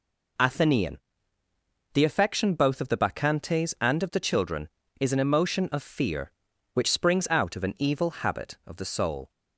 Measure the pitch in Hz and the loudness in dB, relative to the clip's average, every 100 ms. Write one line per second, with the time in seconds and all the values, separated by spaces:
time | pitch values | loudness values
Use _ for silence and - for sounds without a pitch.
0 | _ _ _ - 127 - 156 131 80 67 | _ _ _ 0 0 4 4 4 2 -6
1 | _ _ _ _ _ _ _ _ _ 135 | _ _ _ _ _ _ _ _ _ 2
2 | 147 - 202 - 208 170 139 131 131 113 | 2 2 0 2 0 2 2 2 -4 0
3 | 101 - 147 151 - 160 165 - 120 156 | 0 0 0 0 -2 -2 -2 -2 0 0
4 | 180 190 - 113 85 78 76 _ _ _ | -2 -4 0 -2 0 -4 -8 _ _ _
5 | 135 135 139 151 175 - 185 147 - - | 0 2 2 2 0 -2 -4 -4 -8 -4
6 | 120 73 69 _ _ _ _ - - - | -2 -2 -8 _ _ _ _ -2 0 2
7 | 175 185 175 160 92 95 92 - 143 147 | 2 2 2 0 0 -2 -4 -2 -2 0
8 | 170 - 107 - - - - 87 95 - | -4 -2 -4 -4 -10 -14 -18 -12 -8 -2
9 | 87 71 67 _ _ | -2 -4 -12 _ _